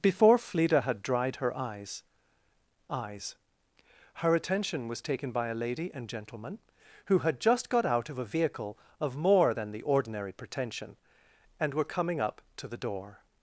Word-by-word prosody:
Before 215 Hz, +5 st, +8 dB
Fleda 165 Hz, -8 st, +3 dB
had 125 Hz, -6 st, -3 dB
dried 125 Hz, +2 st, 0 dB
her 125 Hz, -2 st, -1 dB
eyes 105 Hz, -6 st, -7 dB, 0.9 s
eyes 100 Hz, -1 st, -6 dB, 0.8 s
her 165 Hz, 0 st, +4 dB
attention 175 Hz, -, -1 dB
was 115 Hz, -1 st, -5 dB
taken 140 Hz, 0 st, -3 dB
by 120 Hz, -1 st, -1 dB
a 115 Hz, -, -4 dB
lady 125 Hz, +10 st, -3 dB
and 120 Hz, -6 st, -9 dB
gentleman 115 Hz, -, -9 dB, 0.5 s
who 190 Hz, -2 st, +5 dB
had 160 Hz, -7 st, 0 dB
just 245 Hz, +2 st, +3 dB
got 240 Hz, -1 st, +3 dB
out 120 Hz, +3 st, +1 dB
of 145 Hz, -, -9 dB
a 125 Hz, -, -3 dB
vehicle 120 Hz, -5 st, -2 dB, 0.2 s
of 145 Hz, -4 st, -2 dB
more 180 Hz, +4 st, +6 dB
than 110 Hz, -3 st, -4 dB
the 105 Hz, +2 st, -9 dB
ordinary 110 Hz, -9 st, 0 dB
pretension -, -, -7 dB, 0.6 s
and 150 Hz, -2 st, 0 dB
were 155 Hz, -1 st, +2 dB
coming 175 Hz, -2 st, -2 dB
up 105 Hz, -, -2 dB, 0.2 s
to -, -, -8 dB
the -, -, -9 dB
door. 100 Hz, 0 st, -7 dB
130 Hz, 165 wpm, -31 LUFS, 115-165 Hz, 0.9 s, Before